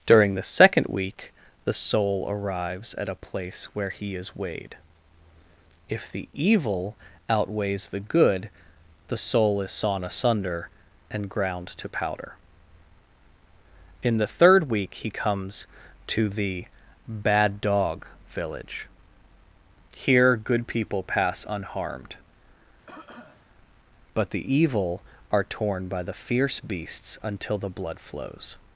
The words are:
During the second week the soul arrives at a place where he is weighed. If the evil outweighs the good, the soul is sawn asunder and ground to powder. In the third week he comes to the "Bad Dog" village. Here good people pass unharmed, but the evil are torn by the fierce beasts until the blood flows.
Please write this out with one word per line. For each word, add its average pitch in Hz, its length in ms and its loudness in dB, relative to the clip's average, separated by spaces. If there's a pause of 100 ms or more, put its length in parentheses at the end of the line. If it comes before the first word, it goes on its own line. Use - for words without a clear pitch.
During 107 260 8
the 95 100 -4
second - 460 4
week - 420 -6 (340)
the 120 80 0
soul 101 560 2
arrives 95 720 -4
at 101 100 -4
a 92 160 -10
place - 480 -6
where 98 200 -4
he 101 220 -6
is 90 200 -8
weighed. 90 400 -8 (1120)
If - 220 -6
the - 220 -8
evil 131 640 0 (340)
outweighs 101 640 0
the 98 80 -4
good, 107 500 2 (600)
the 113 80 -2
soul 107 440 4
is 95 100 -4
sawn 98 320 0
asunder 92 680 2 (420)
and 104 180 -4
ground 92 480 -2
to - 120 -10
powder. - 440 -6 (1700)
In 117 160 2
the 110 100 2
third 180 420 6
week 104 320 0
he 107 100 -4
comes 98 560 -4 (400)
to 107 220 0
the 98 360 -4 (420)
"Bad 104 540 2
Dog" 98 460 0 (240)
village. - 560 -8 (1040)
Here 127 480 4
good 120 240 0
people 104 380 -4
pass 92 460 0
unharmed, 92 680 -8 (2000)
but 107 180 0
the 107 240 -2
evil 113 480 2 (280)
are 101 140 4
torn 95 420 -2
by 90 160 -4
the 92 100 -6
fierce 127 460 0
beasts - 640 -4
until 104 340 -4
the 101 120 -4
blood 92 300 -8
flows. - 580 -10 (180)